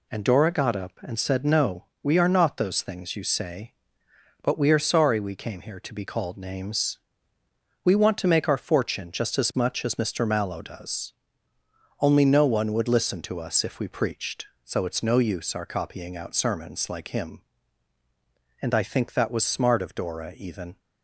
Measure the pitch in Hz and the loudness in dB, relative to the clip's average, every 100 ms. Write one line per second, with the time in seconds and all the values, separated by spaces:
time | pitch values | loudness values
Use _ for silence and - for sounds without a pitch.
0 | _ 107 104 127 160 170 135 104 92 _ | _ -2 4 6 6 2 0 0 -6 _
1 | - 113 - 131 143 156 123 92 _ _ | -8 -6 0 0 4 4 2 -2 _ _
2 | 139 170 180 185 170 - 101 - - 90 | 0 2 4 4 2 2 -2 -2 -6 -10
3 | 90 104 95 - 90 87 113 _ _ _ | -8 -8 -4 -4 -4 -8 -12 _ _ _
4 | _ _ _ _ - 160 147 151 - 165 | _ _ _ _ -2 2 4 4 4 4
5 | 151 110 101 98 120 92 110 95 - 104 | 4 2 -2 -6 -8 -8 -10 -12 -10 -10
6 | 95 117 90 98 95 95 95 107 - - | -6 -4 -4 -6 -8 -6 -6 -4 -6 -8
7 | _ _ _ _ _ _ _ _ 180 208 | _ _ _ _ _ _ _ _ 2 4
8 | 208 208 185 165 - 135 - 151 120 - | 4 2 2 2 2 -2 2 2 2 -6
9 | 87 - 117 - 120 127 123 - 120 - | -8 -4 -2 0 0 0 0 0 -4 -2
10 | 113 - 113 107 98 82 - 73 - - | -4 -2 0 2 0 -6 -10 -14 -10 -10
11 | - _ _ _ _ _ _ _ _ _ | -10 _ _ _ _ _ _ _ _ _
12 | 143 143 139 143 147 110 107 110 117 120 | 4 6 6 6 4 2 2 0 2 2
13 | - 90 - 87 82 - 92 - 101 - | 2 -6 -6 -8 -4 -2 -4 -6 -8 -2
14 | 101 - - - - _ - 113 92 - | -4 -2 -10 -10 -16 _ -6 -4 -2 -2
15 | 113 123 117 92 - 90 85 98 82 - | 2 2 2 -2 -4 -8 -6 -4 -4 -8
16 | 87 87 85 - 123 92 90 90 - 85 | -10 -8 -6 -2 -2 -2 -6 -8 -6 -8
17 | - 117 82 87 _ _ _ _ _ _ | -6 -6 -6 -12 _ _ _ _ _ _
18 | _ _ _ _ _ _ 127 110 101 139 | _ _ _ _ _ _ 0 0 2 -2
19 | 120 - 117 120 - - 123 117 90 - | 0 0 0 0 -4 0 2 2 0 -6
20 | 87 80 80 - 92 101 87 90 _ _ | -6 -6 -10 -10 -12 -10 -12 -14 _ _